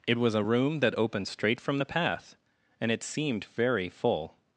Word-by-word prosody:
It 120 +1 +4
was 120 -2 +2
a 105 - +3
room 130 +8 +2
that - - +3
opened 110 -3 0
straight 105 +3 0
from 140 -2 -1
the 140 - 0
path, 165 +3 -1 0.4
and 115 - 0
it 115 - 0
seemed 140 -9 -2
very 115 -7 0
full. - - -2
120 Hz, 195 wpm, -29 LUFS, 110-140 Hz, 0.4 s, It